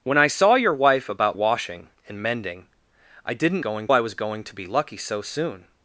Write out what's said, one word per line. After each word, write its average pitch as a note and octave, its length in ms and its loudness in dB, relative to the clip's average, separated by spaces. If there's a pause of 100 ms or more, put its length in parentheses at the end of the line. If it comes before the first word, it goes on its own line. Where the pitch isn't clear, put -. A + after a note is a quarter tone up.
When C3 140 2
I D3 80 6
saw G3 300 4
your A#3 180 2
wife C3+ 360 4
about G2+ 280 0
washing F#2+ 560 -2 (200)
and G#2 140 -12
mending G#2 460 -6 (580)
I A#2 80 -6
didn't E3 320 -2
going G#2+ 320 -4
I B2+ 80 6
was A2+ 160 -2
going G#2+ 300 -6
to - 100 -16
be F#2+ 100 -12
lucky A2+ 320 -4
so G#2 240 -6
soon. B2 440 -8 (180)